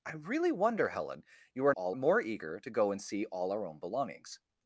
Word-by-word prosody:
I -, -, -6 dB
really 305 Hz, -, +1 dB
wonder, 225 Hz, -5 st, +3 dB
Helen, -, -, -6 dB, 0.3 s
you 130 Hz, -, -1 dB
are 140 Hz, -, +8 dB
all 90 Hz, -9 st, 0 dB
more 130 Hz, -, +5 dB
eager 100 Hz, -8 st, -6 dB
to -, -, -11 dB
go 100 Hz, -, +3 dB
and 100 Hz, 0 st, -5 dB
see 100 Hz, +1 st, -3 dB
all 90 Hz, +1 st, -3 dB
our 105 Hz, +1 st, -2 dB
own 75 Hz, -1 st, -12 dB
belongings. -, -, -5 dB
110 Hz, 220 wpm, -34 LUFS, -, 0.3 s, are